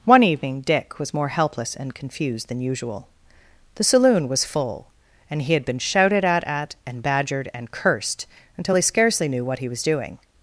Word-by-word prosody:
One 250 +2 +10
evening 135 - 0
Dick 150 +1 -1
was 145 -3 -6
more 150 -1 -1
helpless 140 -5 -2
and 130 -1 -9
confused 130 -4 -6
than 125 0 -7
usual. 120 -5 -6 0.7
The 215 - -3
saloon 250 - +6
was 135 0 +2
full, - - -5 0.4
and 150 0 -4
he 165 - 0
had 155 -5 +2
been 125 0 -4
shouted 195 - +3
at 175 -1 +3
at 145 0 -5
and 125 -2 -10
badgered 140 -1 -1
and 120 -2 -11
cursed - - -1 0.3
until 185 +1 0
he 185 - +5
scarcely 220 -5 +3
knew 125 -2 -3
what 130 0 -4
he 130 -2 -6
was 120 -1 -5
doing. 155 -6 -2
140 Hz, 190 wpm, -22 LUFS, 125-170 Hz, 0.7 s, One